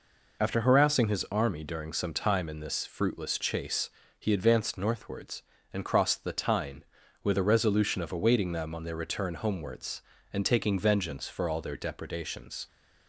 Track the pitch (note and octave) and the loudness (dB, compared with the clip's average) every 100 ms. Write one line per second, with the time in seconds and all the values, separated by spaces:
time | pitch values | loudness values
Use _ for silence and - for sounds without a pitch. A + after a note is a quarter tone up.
0 | _ _ _ _ G#2+ A#2+ A2+ C3 D3 C#3 | _ _ _ _ 0 2 6 6 6 4
1 | G#2+ G2+ - G#2 A2+ D#2 D2+ D#2+ D#2 - | 2 2 0 0 0 0 -4 -4 -4 -4
2 | F2 D2+ G#2+ G2 D#2+ D#2 D2+ - - - | -4 -2 0 0 -2 -6 -6 -6 -8 -2
3 | G2+ - D#2 - - F#2+ C#2+ - - _ | -2 0 -6 -4 -2 -4 -4 -6 -6 _
4 | _ _ - G2+ G#2+ A#2 - - G2+ A#2 | _ _ 0 2 4 4 2 -2 -2 -2
5 | - C2+ - - _ _ _ F#2+ - G#2 | -6 -12 -10 -16 _ _ _ -8 2 2
6 | F#2+ - F2+ - - G#2 C#2+ C#2 - _ | 2 -2 -4 -2 0 0 0 -10 -16 _
7 | _ _ G#2 F#2+ F#2+ A2 A2 G2+ G#2 - | _ _ 0 2 4 4 4 2 2 -2
8 | - F2 G#2+ A#2+ F2+ E2+ D#2+ D#2+ E2 E2 | -4 2 4 4 2 -2 -4 -4 -4 -4
9 | E2 - F#2+ E2 A2 F#2 D2 B1+ - - | -4 -4 -4 -2 -2 -2 -6 -8 -10 -12
10 | _ _ _ G2 G2 A#2+ G#2+ F#2+ G#2+ G#2 | _ _ _ -4 2 2 2 2 4 4
11 | F2 C#2 - - F2 D#2+ D2+ D2 E2 - | 0 -6 -8 -2 -2 -2 -4 -6 -6 -6
12 | D#2 E2+ D#2 - A1+ - - _ _ _ | -8 -6 -6 -10 -12 -14 -14 _ _ _